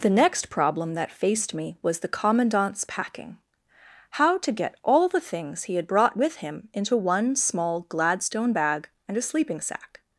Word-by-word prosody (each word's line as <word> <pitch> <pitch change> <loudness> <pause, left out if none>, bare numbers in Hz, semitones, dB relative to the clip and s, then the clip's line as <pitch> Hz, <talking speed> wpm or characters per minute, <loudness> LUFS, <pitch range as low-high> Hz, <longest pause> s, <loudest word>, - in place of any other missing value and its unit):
The 215 - +4
next 275 - +4
problem 165 0 0
that 165 - -4
faced 215 +2 0
me 160 +1 -7
was 165 0 0
the - - -5
Commandant's 210 -3 +2
packing - - -8 0.8
how 335 +5 +5
to 300 -7 -2
get 180 -5 -4
all 300 +10 +6
the 365 -1 0
things 165 - -7
he 185 - -6
had 170 -2 -2
brought 210 +3 +4
with 290 +7 0
him 155 +8 -11
into 205 +4 0
one 205 +5 +1
small 170 -10 +1
Gladstone 185 +8 0
bag 150 -6 0 0.2
and 200 - -5
a 235 - 0
sleeping 310 +5 -2
sack. - - -7
205 Hz, 175 wpm, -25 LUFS, 170-245 Hz, 0.8 s, all